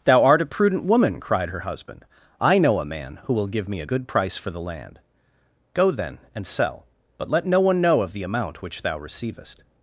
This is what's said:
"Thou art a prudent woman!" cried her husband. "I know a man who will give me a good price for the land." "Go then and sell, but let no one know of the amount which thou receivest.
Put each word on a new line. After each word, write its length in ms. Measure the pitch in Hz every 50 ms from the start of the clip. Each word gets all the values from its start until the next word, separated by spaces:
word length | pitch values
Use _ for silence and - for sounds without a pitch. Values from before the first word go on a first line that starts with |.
| _
"Thou 180 | - 127 123 117
art 180 | 131 151 156
a 40 | 165
prudent 400 | - - - 208 202 185 - -
woman!" 340 | 180 220 247 220 120 87 62
cried 300 | - - 110 92 90 85
her 120 | 92 87
husband. 440 | 98 95 80 73 - - - - - _ _ _ _ _ _ _
"I 180 | 110 139 185
know 220 | 202 165 135 107 90
a 60 | 73
man 340 | 73 80 78 69 65 80 87 -
who 80 | - 127
will 140 | 110 101
give 220 | 98 101 110 95 98
me 120 | 104 87
a 40 |
good 240 | 76 73 127 131 127
price 300 | - - 117 95 95 -
for 140 | - - 101
the 100 | 82 87
land." 400 | 85 87 82 76 57 50 - - _ _ _ _ _ _ _ _ _ _ _ _ _ _ _
"Go 160 | 175 185 196
then 280 | 151 113 87 71 64 64 - _ _
and 120 | 113 95
sell, 400 | - - - 120 73 65 - _ _ _ _ _ _ _
but 120 | _ - 71
let 180 | 139 170 -
no 140 | 190 180 190
one 200 | 190 190 185 180
know 220 | 175 175 160 123
of 100 | 101 85
the 100 | 95 104
amount 400 | 92 90 104 120 110 78 - -
which 200 | - 87 - -
thou 160 | - 90 80 76
receivest. 680 | 76 76 - - 120 113 101 - - - - _ _ _ _ _